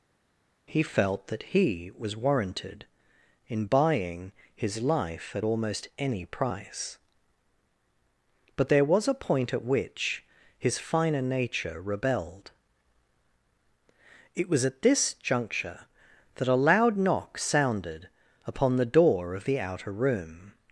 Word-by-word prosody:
He 155 - +2
felt 95 -10 -1
that 110 - -6
he 95 - +1
was 105 -3 -6
warranted 120 -5 -2 0.6
in 110 -1 -3
buying 100 - +1 0.2
his 110 -1 -4
life 125 - -2
at - - -4
almost 110 -2 -2
any 125 -11 -3
price; - - -5 1.6
but 135 -1 +1
there 145 -1 +6
was 190 - +3
a 275 -1 0
point 125 -3 0
at - - -2
which 135 +3 -2 0.3
his - - 0
finer 160 -4 0
nature 125 -10 -2
rebelled. 100 -1 -4 1.8
It 175 +2 -3
was 145 -6 +3
at 130 0 -3
this 260 +2 +5
juncture 120 -5 -3 0.5
that 130 - -2
a 130 - +5
loud 195 - +5
knock 190 -3 0
sounded 105 - 0 0.4
upon 130 -2 +1
the 125 -1 +2
door 105 - +5
of 95 - -8
the 135 +4 0
outer 95 0 -6
room. 100 -5 -3
125 Hz, 120 wpm, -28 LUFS, 100-140 Hz, 1.8 s, there